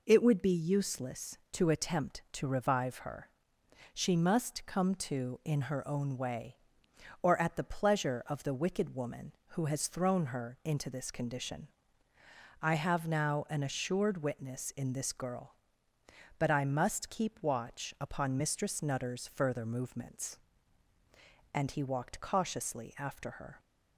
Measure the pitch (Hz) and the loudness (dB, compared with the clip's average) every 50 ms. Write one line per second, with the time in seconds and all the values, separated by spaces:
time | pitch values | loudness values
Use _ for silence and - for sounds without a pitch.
0 | _ - 214 202 220 240 240 180 - 190 180 170 160 165 196 202 196 - - - | _ 8 8 10 10 8 6 6 4 2 2 2 2 2 2 2 2 0 -4 -6
1 | 127 127 156 - - - - - _ _ - - 190 160 151 - - - 175 156 | -8 -8 -8 -10 -10 -12 -12 -14 _ _ 0 2 4 4 4 2 0 -2 0 -2
2 | 131 - - - - _ - - - 135 135 131 - 147 135 127 127 127 - - | -2 -2 -8 -14 -16 _ -8 -4 -2 0 0 2 2 4 2 2 2 -2 -6 -8
3 | - - 53 98 - - _ _ _ _ _ _ _ _ - - - - _ - | -10 -10 -10 -10 -14 -18 _ _ _ _ _ _ _ _ -20 -20 -20 -16 _ -2
4 | - - 180 165 170 175 202 247 - - - - - - - 202 185 185 190 - | 2 4 4 6 6 6 4 4 2 -2 -10 -10 -12 -4 0 2 2 2 2 0
5 | - - 147 135 127 123 127 - _ - 151 143 131 131 156 135 - - 147 143 | -2 -2 -2 -2 -2 -2 -4 -6 _ 0 0 0 2 0 -2 -2 -2 -2 -2 0
6 | 143 139 135 123 131 123 120 113 123 123 - _ _ _ _ _ _ _ _ - | 0 -2 -2 -2 -2 -2 -2 -4 -6 -10 -16 _ _ _ _ _ _ _ _ -20
7 | - - - - - 175 175 - 170 165 - - 143 _ - - - 202 208 202 | -20 -20 -10 2 4 4 6 6 4 0 0 -2 -6 _ -4 2 6 6 6 6
8 | - 147 127 117 - - 147 135 - 147 135 127 156 185 - - 185 139 127 131 | 4 0 -2 -2 -2 -4 -6 -2 -2 -4 0 0 0 0 0 0 -2 -2 -2 -6
9 | 123 120 - 127 131 147 - _ _ _ - - 160 143 143 196 - - - 165 | -6 -6 -6 -10 -12 -14 -16 _ _ _ -4 -2 0 0 0 -2 -2 -4 -2 0
10 | 180 190 190 185 160 123 123 127 117 120 127 _ _ 160 151 139 - 139 131 127 | 2 2 4 2 2 0 -2 -4 -6 -6 -10 _ _ -2 -2 -2 -2 -6 -8 -8
11 | - - - - 123 120 123 127 - - - - 151 - _ _ _ _ _ _ | -8 -8 -6 -6 -6 -4 -4 -6 -6 -8 -8 -10 -12 -16 _ _ _ _ _ _
12 | _ _ _ _ - - - - - - - - - 160 160 151 147 185 175 170 | _ _ _ _ -20 -20 -20 -20 -20 -20 -14 -4 0 0 0 2 2 2 0 0
13 | 165 160 160 156 151 147 147 147 - - 156 147 143 139 - - - - 185 190 | 0 0 0 2 2 2 0 0 -2 -2 -2 -2 -2 -2 -4 -6 -2 0 0 2
14 | 208 214 202 175 147 147 - - - 131 127 - - - - - 135 131 123 135 | 2 2 0 0 -2 -4 -4 -4 -10 -10 -10 -8 -10 -10 -6 -4 -2 -2 -2 -2
15 | 135 - - - 131 123 123 120 131 135 _ _ _ _ _ _ _ _ _ _ | -4 -4 -4 -4 -6 -6 -6 -8 -12 -14 _ _ _ _ _ _ _ _ _ _
16 | _ - - - - - - - 160 156 151 143 139 139 139 151 170 214 - - | _ -20 -20 -20 -20 -20 -2 0 4 4 4 4 4 2 4 4 2 2 2 -2
17 | - - - - 220 220 _ - - 151 135 120 117 127 - - - - - _ | -8 -10 -4 -2 -2 -2 _ -2 0 2 2 2 -2 -6 -10 -10 -10 -10 -8 _
18 | 143 - - - 143 135 131 131 127 - - - 208 202 - - 160 147 135 127 | -10 -8 -4 -2 0 0 0 0 0 -2 -2 -2 -4 -4 -4 -4 -2 -2 -2 -2
19 | 131 123 123 123 - - - - 143 131 120 123 113 113 117 123 127 - - 120 | -2 -4 -6 -8 -10 -14 -2 0 0 2 2 -2 -4 -4 -4 -4 -4 -4 -6 -10
20 | 117 - - - - - - - _ _ _ _ _ _ _ _ _ _ _ _ | -10 -10 -10 -10 -10 -10 -10 -14 _ _ _ _ _ _ _ _ _ _ _ _
21 | _ _ - - - - - _ - _ - 147 143 131 - 156 143 131 135 127 | _ _ -20 -20 -20 -20 -20 _ -20 _ -2 -2 -2 0 -2 -4 -2 -2 -2 -4
22 | 117 - - - - - - 190 175 - - 135 - - - - - - - - | -4 -6 -12 -14 -6 0 0 0 0 0 -4 -6 -6 -6 -8 -8 -12 -12 -10 -8
23 | 143 135 - - - - - - - - 131 - _ _ _ _ _ _ _ | -8 -8 -8 -8 -10 -10 -10 -10 -16 -16 -16 -20 _ _ _ _ _ _ _